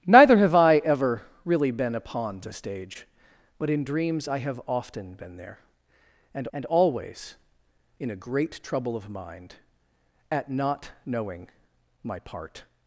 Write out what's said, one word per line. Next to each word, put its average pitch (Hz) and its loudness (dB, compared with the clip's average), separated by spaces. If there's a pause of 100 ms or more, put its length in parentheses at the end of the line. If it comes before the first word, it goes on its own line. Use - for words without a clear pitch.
Neither 247 10
have 190 4
I 165 8
ever 135 0 (240)
really 151 2
been 120 -4
upon 110 -6
the 101 -12
stage, 98 -12 (520)
but 151 -4
in 151 0
dreams 160 -4
I 139 -4
have 127 -6
often 117 -6
been 90 -18
there, 92 -16 (760)
and 135 -8
and 139 -10
always 135 -2 (640)
in 127 -6
a 104 -8
great 135 -6
trouble 123 -4
of 101 -10
mind 90 -14 (760)
at 143 -4
not 139 -4 (160)
knowing 104 -6 (520)
my 101 -8
part. - -14 (220)